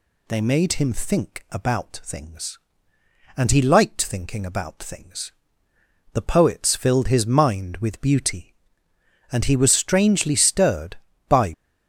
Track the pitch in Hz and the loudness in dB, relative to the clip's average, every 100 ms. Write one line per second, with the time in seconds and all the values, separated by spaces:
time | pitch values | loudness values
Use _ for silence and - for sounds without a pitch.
0 | _ _ _ 113 110 143 180 - 139 113 | _ _ _ -4 0 0 0 0 -2 -2
1 | - 196 101 - _ 95 120 113 - - | -2 -2 -4 -14 _ -6 -4 -4 -6 -16
2 | - - 76 80 - - _ _ _ _ | -14 -14 -14 -12 -14 -14 _ _ _ _
3 | _ _ _ - 117 139 131 180 214 - | _ _ _ -2 2 4 6 4 4 -2
4 | - 98 87 110 92 98 80 _ - 90 | -6 -6 -8 -8 -6 -6 -8 _ -14 -14
5 | 90 - - _ _ _ _ _ _ _ | -16 -14 -14 _ _ _ _ _ _ _
6 | _ - - 170 156 80 - - 127 127 | _ -6 0 4 4 2 -4 -2 0 0
7 | 107 127 107 135 147 98 92 90 110 - | 2 0 2 2 2 -2 -8 -6 -6 -4
8 | 135 139 - 90 - _ _ _ _ _ | 0 0 0 -4 -14 _ _ _ _ _
9 | _ _ _ 120 113 135 131 - - 185 | _ _ _ -2 0 2 2 2 0 2
10 | 208 202 147 143 - - 180 82 80 - | 2 2 0 0 0 2 0 0 -10 -16
11 | _ _ _ 135 98 80 _ _ | _ _ _ 2 2 -6 _ _